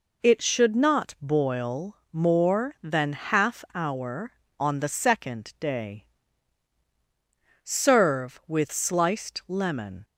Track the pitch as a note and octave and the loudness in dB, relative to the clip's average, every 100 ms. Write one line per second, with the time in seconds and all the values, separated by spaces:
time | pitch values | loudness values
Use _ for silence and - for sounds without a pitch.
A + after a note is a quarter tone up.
0 | _ _ A#3+ A3+ - - A#3+ A3 D4+ C#4+ | _ _ 4 4 2 2 2 4 2 2
1 | D#3 - C#3+ D3+ C3+ B2 A#2+ B2+ F#3+ _ | -2 -12 0 2 2 -2 -4 -6 -8 _
2 | _ D#3+ E3+ E3+ F3 G3+ C4 - D#3 D#3+ | _ 0 2 4 4 2 -2 -10 -4 -2
3 | D3 C#3+ - G#3 G#3+ - - F#3 D#3 C3 | -2 -4 0 2 2 -2 -12 -6 -4 -4
4 | B2+ B2+ F3+ _ _ _ C#3+ C#3+ D3 - | -6 -8 -10 _ _ _ -2 0 -4 0
5 | B3+ A3+ C3+ A#2 G#2+ _ D#3 B2+ G#2+ G#2 | 0 0 -2 -10 -12 _ -4 -4 -6 -12
6 | _ _ _ _ _ _ _ _ _ _ | _ _ _ _ _ _ _ _ _ _
7 | _ _ _ _ _ _ - - - B3 | _ _ _ _ _ _ -8 0 4 6
8 | F3 C3+ B2+ - - D#3 D3 - - F3 | 4 2 -6 -14 -4 -2 0 -2 -2 0
9 | E3+ A3 - - - F#3 F#3 C#3 G2+ F2+ | 0 0 -8 -14 -8 -4 -4 -4 -8 -14
10 | G#2 | -18